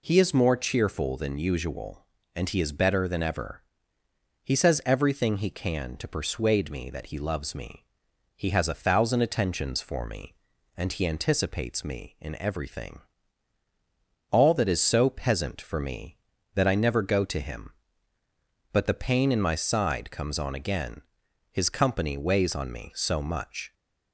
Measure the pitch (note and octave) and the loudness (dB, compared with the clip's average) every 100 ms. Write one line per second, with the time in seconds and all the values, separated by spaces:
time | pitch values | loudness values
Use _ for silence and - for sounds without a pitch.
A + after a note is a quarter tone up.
0 | - F3 F#3 C3 B2 B2+ - B2 G2+ - | 4 4 6 6 6 4 2 2 2 2
1 | C2+ C2+ C#2+ C#2 F2 F2 E2 B1+ G#1+ - | -2 -2 -4 -2 0 0 0 -6 -10 -14
2 | _ _ _ F2 F#2 F#2+ D#2 D2+ F#2+ G2 | _ _ _ -4 -2 0 -2 2 2 2
3 | F#2 F2 D#2+ - G#1 - _ _ _ _ | 0 0 -2 -2 -8 -12 _ _ _ _
4 | _ _ _ _ - C#3 F3 D3 B2+ C3 | _ _ _ _ -2 4 4 4 2 2
5 | C#3+ C3+ A2+ G2+ G#2 - F#2+ D#2 B1+ C2 | 2 2 0 0 -4 -4 -4 -4 -6 -8
6 | - D#2 - - A2 G#2+ D#2 C#2+ B1+ C2+ | -8 -6 -6 0 2 2 0 -8 -8 -10
7 | - D2 D2+ D#2 D2+ C#2+ A#1 - _ _ | -8 -6 -2 -2 -4 -6 -10 -16 _ _
8 | _ _ _ _ G2 F#2+ D#2+ D#2 - F#2+ | _ _ _ _ 0 0 0 -2 2 2
9 | A2+ B2 A#2 - F#2+ F2 C#2+ B1+ - C#2 | 2 2 0 0 -2 -2 -4 -6 -6 -8
10 | A1+ G#1 - _ _ _ _ - F2 - | -8 -10 -14 _ _ _ _ -4 -4 -2
11 | F2 D#2 - D3 E2 - B1 - D2+ B1 | -2 0 0 0 0 -4 -6 -6 -6 -10
12 | - _ D#2 - G2+ F#2+ C2+ - G#1 G1+ | -12 _ -12 -6 -6 -4 -8 -10 -12 -16
13 | _ _ _ _ _ _ _ _ _ _ | _ _ _ _ _ _ _ _ _ _
14 | _ _ _ A2+ F#3+ B3+ G2 F2 - A2+ | _ _ _ 4 6 4 2 2 4 4
15 | C3 - - G2 D2 - - D#2+ C#2 A#1 | 2 0 0 0 -2 -6 -6 -4 -4 -8
16 | - _ _ _ _ - F#2+ G2 A#2 A2+ | -12 _ _ _ _ 0 2 4 2 0
17 | G2 G2+ G2 D#2+ C#2 A#1 G#1+ _ _ _ | 2 0 0 -4 -6 -10 -14 _ _ _
18 | _ _ _ _ _ _ _ G#2 G2+ G#2 | _ _ _ _ _ _ _ 0 2 -2
19 | - B2+ C3+ A#2+ F#2 D#2+ - A2+ F#2 B1+ | 2 2 4 4 2 2 2 2 2 -2
20 | - - D2 D2+ C#2 C2+ C#2+ F#2+ B1 A1+ | -6 -6 -4 -2 -4 -4 -4 -2 -4 -8
21 | _ _ _ _ _ - F2+ - C3+ B2 | _ _ _ _ _ -2 -2 2 0 2
22 | D2+ C#2 D#2 G2 F2+ D2 C2+ A#1 - - | -2 -2 2 2 2 0 -6 -8 -12 -6
23 | - D#2+ D2 D#2+ - - - _ _ _ | -2 -2 -2 -4 -6 -12 -14 _ _ _
24 | _ | _